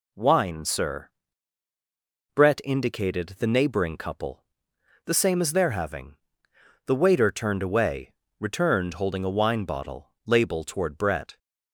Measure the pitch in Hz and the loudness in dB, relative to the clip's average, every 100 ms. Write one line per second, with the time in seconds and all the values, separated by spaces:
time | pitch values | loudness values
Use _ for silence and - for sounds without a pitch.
0 | _ - 120 156 98 80 80 - 80 71 | _ 0 4 4 2 -4 -4 -2 -2 -4
1 | - _ _ _ _ _ _ _ _ _ | -12 _ _ _ _ _ _ _ _ _
2 | _ _ _ - 147 139 135 135 123 - | _ _ _ 4 6 4 -2 -2 -2 -2
3 | 95 90 85 - 113 123 143 110 85 78 | -2 -2 -6 -2 0 2 2 0 -2 -4
4 | 82 73 71 - _ _ _ _ _ _ | -10 -8 -10 -10 _ _ _ _ _ _
5 | - 170 190 180 160 170 175 104 78 73 | -4 0 2 0 0 0 0 0 -6 -8
6 | 67 - _ _ _ _ - _ - 131 | -14 -20 _ _ _ _ -20 _ -2 2
7 | 185 175 107 - 110 98 92 107 101 67 | 4 4 2 2 -2 -2 0 0 0 -2
8 | 64 _ _ _ 107 - 170 110 90 90 | -12 _ _ _ -6 -2 0 2 -2 -4
9 | 98 92 95 98 107 117 87 69 69 65 | -4 -2 -2 0 0 0 -4 -6 -8 -12
10 | - _ - 117 110 82 78 98 82 73 | -16 _ 2 2 4 -2 -4 -4 -6 -2
11 | 101 85 - - _ _ _ | 0 0 -6 -20 _ _ _